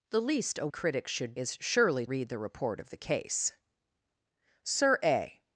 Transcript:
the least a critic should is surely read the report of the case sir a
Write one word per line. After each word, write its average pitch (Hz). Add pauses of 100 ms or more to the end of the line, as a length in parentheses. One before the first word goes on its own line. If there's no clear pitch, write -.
the 220
least 247
a 151
critic 143
should 120
is 127
surely 151
read 127
the 120
report 107
of -
the -
case - (1120)
sir -
a 123 (140)